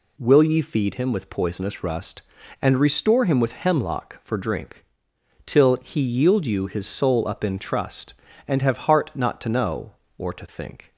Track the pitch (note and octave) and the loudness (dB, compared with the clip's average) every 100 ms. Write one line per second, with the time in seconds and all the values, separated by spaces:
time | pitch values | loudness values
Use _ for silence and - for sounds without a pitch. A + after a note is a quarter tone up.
0 | _ - A#2+ C#3 D#3 D#3+ D3+ A2+ G2+ - | _ -6 4 6 6 0 -2 -2 -2 -2
1 | B2+ G#2 - - F2+ F2+ F#2+ - E2+ D#2+ | -4 -4 -6 -4 -4 -2 -6 -6 -6 -6
2 | - - _ _ - - C3+ C3 D3 - | -8 -14 _ _ -20 -2 2 4 2 0
3 | - A#3+ G#3 C3+ A#2 - F3+ D#3+ F2+ E2 | 2 2 2 2 0 -2 0 0 -2 -6
4 | - - - G#2 A2 F#2 D#2+ - _ _ | -8 -20 -6 -4 -2 -4 -6 -18 _ _
5 | _ _ _ _ - D3 C3 B2 - D3+ | _ _ _ _ 0 4 6 4 -2 -2
6 | C3 A#2+ D#3+ G#3 C#3 G2+ F#2+ G#2+ F#2+ - | -2 2 2 2 0 -2 -2 -4 -6 -2
7 | C3+ B2 G#2 G#2 G#2 F#2+ - B2 F#2 - | 2 2 0 -4 -4 -4 -4 -6 -4 -8
8 | - - - - - C3+ C3+ B2 - D#3 | -10 -12 -20 -20 -4 0 0 0 2 2
9 | - - B2 - A2+ A#2+ G#2 C#2+ G#1 _ | 2 -4 -4 -2 -2 0 0 -4 -8 _
10 | _ - F2+ - - - D2+ - - | _ -8 -8 -6 -12 -12 -12 -12 -20